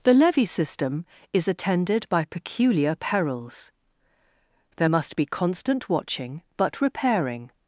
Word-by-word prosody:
The 250 Hz, -, +8 dB
levee 295 Hz, -2 st, +6 dB
system 155 Hz, -4 st, -3 dB, 0.3 s
is 190 Hz, -4 st, +1 dB
attended 190 Hz, +3 st, 0 dB
by 170 Hz, -4 st, +2 dB
peculiar 170 Hz, -2 st, +1 dB
perils. 140 Hz, -11 st, -3 dB, 1.1 s
There 165 Hz, -1 st, +3 dB
must 160 Hz, -2 st, +1 dB
be 155 Hz, -, +2 dB
constant 185 Hz, -, -1 dB
watching 150 Hz, -2 st, -3 dB
but 195 Hz, +6 st, 0 dB
repairing. 170 Hz, -, 0 dB
175 Hz, 115 wpm, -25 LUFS, 150-215 Hz, 1.1 s, The